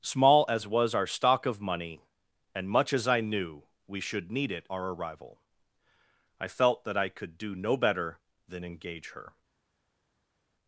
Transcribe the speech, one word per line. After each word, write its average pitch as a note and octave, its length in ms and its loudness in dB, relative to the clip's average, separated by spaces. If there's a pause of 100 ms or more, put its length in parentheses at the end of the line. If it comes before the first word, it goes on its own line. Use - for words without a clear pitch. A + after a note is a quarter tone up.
Small C#3 460 6
as A2 180 0
was A2+ 280 2
our G2 100 2
stock B2+ 400 0
of A2 160 -2
money, F2 400 -6 (540)
and F#2+ 120 -4
much A#2+ 240 2
as B2 160 0
I A#2+ 140 4
knew F#2 440 -4 (200)
we G2 140 -8
should F#2+ 320 -6
need C3+ 200 -4
it E2+ 160 -10
our F#2 240 -4
arrival, E2+ 500 -10 (1000)
I F#2 100 -6
felt B2 360 2
that G2+ 140 -2
I G2 100 0
could E2+ 300 -12
do G#2 180 -6
no G#2+ 220 0
better F#2 420 0 (260)
than F2 200 -10
engage E2+ 440 -10
her. - 280 -18 (1300)